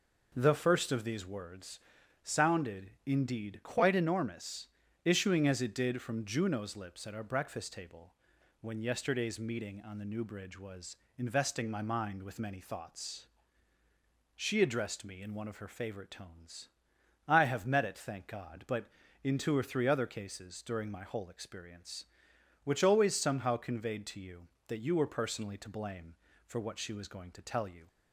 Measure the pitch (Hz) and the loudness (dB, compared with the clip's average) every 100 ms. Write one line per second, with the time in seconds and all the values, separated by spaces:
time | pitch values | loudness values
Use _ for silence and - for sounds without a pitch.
0 | _ _ _ 127 139 143 170 175 - 127 | _ _ _ 4 6 6 4 4 4 0
1 | 110 110 92 101 85 95 - - _ - | 0 -4 -6 -8 -10 -14 -14 -16 _ -20
2 | _ _ - - 156 170 131 98 95 - | _ _ -2 4 6 6 2 -4 -12 -10
3 | - 139 127 120 104 98 - - 180 190 | 2 2 2 -2 -4 -8 -2 6 6 6
4 | 165 185 123 82 - - - _ _ _ | 4 2 0 -4 -10 -10 -12 _ _ _
5 | 170 175 208 175 143 127 123 104 127 123 | 4 4 6 6 4 4 0 2 0 0
6 | - 113 104 120 196 127 104 104 90 - | -4 -4 0 2 2 2 -2 -8 -12 -12
7 | 110 104 110 131 143 120 - - 87 82 | -10 -10 -2 0 0 -6 -8 -10 -12 -16
8 | 87 _ _ _ _ _ 113 110 113 123 | -20 _ _ _ _ _ -6 -2 0 0
9 | - 123 117 104 113 117 104 98 104 104 | 2 2 0 -2 -4 -4 -6 -8 -10 -8
10 | 101 110 110 101 95 92 98 92 87 - | -4 -4 -4 -6 -12 -12 -12 -12 -14 -16
11 | _ - 123 127 131 - 113 107 107 117 | _ -6 0 2 2 -2 -2 -2 0 0
12 | 107 95 98 - 110 95 - 95 80 - | -2 -6 -8 -6 -6 -8 -8 -8 -8 -10
13 | - - - _ _ _ _ _ _ _ | -10 -10 -16 _ _ _ _ _ _ _
14 | _ _ _ - - 214 170 117 101 - | _ _ _ -6 0 4 4 4 -2 -4
15 | 98 92 101 104 107 101 101 - 113 98 | -10 -10 -6 -6 -6 -8 -12 -6 -6 -6
16 | 95 - 92 85 82 - - _ _ _ | -12 -14 -14 -16 -16 -16 -18 _ _ _
17 | _ _ - 160 135 127 113 139 110 - | _ _ 4 6 6 2 2 2 2 -6
18 | - 98 - 107 87 82 - 120 104 _ | -8 -8 -8 -10 -10 -14 -4 -4 -4 _
19 | - _ 135 135 - 143 120 131 123 143 | -20 _ 0 0 2 2 2 2 4 4
20 | 120 - 98 - 92 - - 113 107 95 | 2 -4 -10 -12 -12 -14 -4 -4 -4 -8
21 | 98 117 87 87 - 98 87 87 - - | -6 -6 -6 -12 -12 -12 -14 -16 -12 -12
22 | - _ _ _ _ _ 139 139 185 214 | -14 _ _ _ _ _ -2 4 8 8
23 | 202 - 151 139 123 117 - 117 113 107 | 6 4 2 2 2 2 0 -2 -2 -4
24 | 104 101 92 87 87 _ - 113 127 175 | -6 -10 -10 -12 -16 _ -8 -4 2 2
25 | 143 - 113 - 104 101 107 101 104 92 | 2 2 -2 -2 -6 -6 -8 -6 -6 -6
26 | 82 82 _ _ _ 120 107 104 - 104 | -14 -20 _ _ _ -4 -4 -6 -6 -6
27 | 98 101 90 92 - 120 101 87 82 _ | -8 -10 -12 -14 -4 -2 -2 -8 -20 _
28 | _ | _